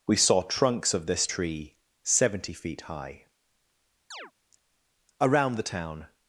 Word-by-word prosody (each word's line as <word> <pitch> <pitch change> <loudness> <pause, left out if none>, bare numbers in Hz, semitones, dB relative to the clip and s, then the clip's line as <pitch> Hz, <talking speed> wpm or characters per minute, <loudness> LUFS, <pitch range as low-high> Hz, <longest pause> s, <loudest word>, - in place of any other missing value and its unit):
We 105 - +4
saw 95 -2 +6
trunks 120 +7 +1
of 85 -5 -5
this 90 0 +1
tree 80 -4 -5 0.3
seventy - - +2
feet - - -10
high. - - -13 1.9
Around 135 -3 +3
the 110 - -3
town 80 -6 -8
95 Hz, 115 wpm, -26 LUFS, 80-120 Hz, 1.9 s, saw